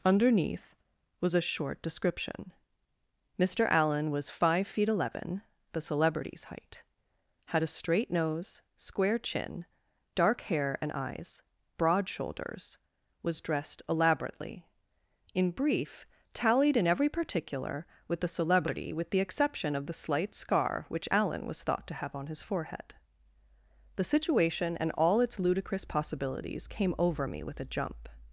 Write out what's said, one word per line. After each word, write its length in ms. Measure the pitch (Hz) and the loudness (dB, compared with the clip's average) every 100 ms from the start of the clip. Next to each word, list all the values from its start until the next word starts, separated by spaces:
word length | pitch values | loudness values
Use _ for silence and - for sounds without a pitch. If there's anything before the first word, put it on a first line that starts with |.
Underneath 720 | 185 202 247 220 147 - - _ _ _ _ _ | 6 6 8 6 4 -4 -10 _ _ _ _ _
was 160 | 175 | 2
a 60 | 170 | 2
short 420 | - - 139 147 | 2 -4 -4 -4
description. 680 | 165 - 175 170 - - - - _ _ _ _ _ _ _ - | -6 0 0 0 -8 -8 -12 -16 _ _ _ _ _ _ _ 0
Mister 300 | 180 - 226 | 2 2 4
Allen 420 | 165 156 147 156 | 4 4 2 0
was 220 | 143 143 | -2 -4
five 360 | - 165 175 196 | 2 2 4 0
feet 220 | - 208 | 0 2
eleven 540 | 208 127 - - 190 _ _ _ | 2 0 -4 -6 -8 _ _ _
(the 80 | 165 | -8
Celebrity's 640 | - 147 160 156 - - | -2 2 2 2 -6 -10
height), 360 | - - _ - _ _ _ _ _ _ - | -14 -14 _ -14 _ _ _ _ _ _ -2
had 140 | 165 | 0
a 60 | 160 | 0
straight 420 | - - 170 - | -2 2 0 2
nose, 540 | 175 160 156 185 - _ _ | 0 0 -2 -6 -14 _ _
square 420 | - - 190 226 | -6 0 2 2
chin, 460 | - - - - 175 _ _ _ _ | -2 -4 -6 -10 -14 _ _ _ _
dark 260 | - 180 240 | 2 2 2
hair 380 | - 151 139 - | -2 0 0 -2
and 100 | 151 | -4
eyes, 500 | 143 135 - - - _ _ _ - | -4 -6 -8 -12 -16 _ _ _ 0
broad 320 | 165 185 190 | 2 4 0
shoulders, 680 | - - - - - - - _ _ _ _ | -4 -4 -4 -8 -6 -8 -10 _ _ _ _
was 200 | 170 156 | -4 -4
dressed 420 | - 147 - - - | -2 -2 -2 -10 -2
elaborately; 800 | 160 160 156 - - - - _ _ _ _ _ _ - | 2 4 4 -2 -8 -10 -10 _ _ _ _ _ _ -6
in 160 | 185 180 | 0 0
brief, 560 | 175 294 170 147 - - _ _ | 2 0 0 -2 -10 -20 _ _
tallied 440 | - 226 247 294 262 | -2 4 4 4 4
in 100 | 175 | 2
every 220 | 180 294 | 2 2
particular 760 | 339 320 175 - 135 - 143 - - - | 0 -2 -4 -4 -6 -4 -6 -8 -20 -6
with 140 | 170 | -2
the 140 | 170 | 0
Celebrity 560 | - 165 180 156 127 73 | 0 4 4 2 -4 -6
with 200 | 156 170 | -4 0
the 80 | 185 | 0
exception 560 | 190 - 285 - 151 | 0 0 0 0 -2
of 100 | 143 | -2
the 80 | 143 | -4
slight 400 | 165 - 151 190 | -6 -2 0 0
scar 520 | - - 180 131 50 - | -6 0 2 2 -4 -4
which 200 | 165 - | -6 0
Allen 340 | 202 196 - | 0 2 -2
was 200 | - - | -6 -4
thought 240 | - - - | -2 -2 -4
to 60 | |
have 200 | 147 143 | -8 -6
on 140 | 139 143 | -6 -6
his 120 | 156 | -8
forehead. 540 | - 190 156 - - - _ _ _ _ _ _ _ _ - - | -4 -4 -4 -10 -14 -20 _ _ _ _ _ _ _ _ -10 -4
The 80 | |
situation 720 | 185 302 330 262 165 - 170 170 | 2 2 4 4 4 2 -2 0
and 160 | 160 | -2
all 260 | - 165 214 | 2 4 4
its 220 | 247 - | 2 2
ludicrous 440 | 180 180 - 190 | 2 2 0 -6
possibilities 840 | - 143 156 143 135 131 - - - | -2 -2 -2 -4 -4 -4 -6 -8 -8
came 260 | - 190 - | 0 0 2
over 260 | 175 151 135 | 2 2 -4
me 160 | 78 | -4
with 160 | 151 147 | -8 -8
a 60 | |
jump. 440 | 131 - 135 - - - - | -6 -4 -6 -8 -16 -18 -20